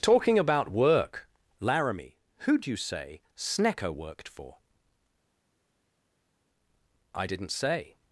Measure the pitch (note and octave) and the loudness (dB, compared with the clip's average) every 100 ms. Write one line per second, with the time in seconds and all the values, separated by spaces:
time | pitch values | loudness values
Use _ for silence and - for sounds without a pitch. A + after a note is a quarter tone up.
0 | - A#3+ - A3 D#3 D3 A#2+ G2+ C#3 D#3 | 8 6 6 4 4 0 0 2 4 4
1 | D#2+ - - _ _ _ G#2+ D3+ C#3 F#2+ | 0 -8 -18 _ _ _ -2 0 -2 -4
2 | B1+ _ _ _ - D4 C#3+ G#2+ - D#2+ | -12 _ _ _ 0 0 0 -6 -6 -8
3 | C#2+ D#2 _ - - - A3 - F#2 D2+ | -10 -16 _ -10 -6 0 -2 -2 -6 -6
4 | D#2 D#2 - - C2 - _ _ _ _ | -12 -14 -18 -16 -18 -20 _ _ _ _
5 | _ _ _ _ _ _ _ _ _ _ | _ _ _ _ _ _ _ _ _ _
6 | _ _ _ _ _ _ _ _ _ _ | _ _ _ _ _ _ _ _ _ _
7 | _ - F#2+ F#2 G2 - C#3 E3 - _ | _ -8 -6 -6 -6 -4 -2 -4 -6 _
8 | _ | _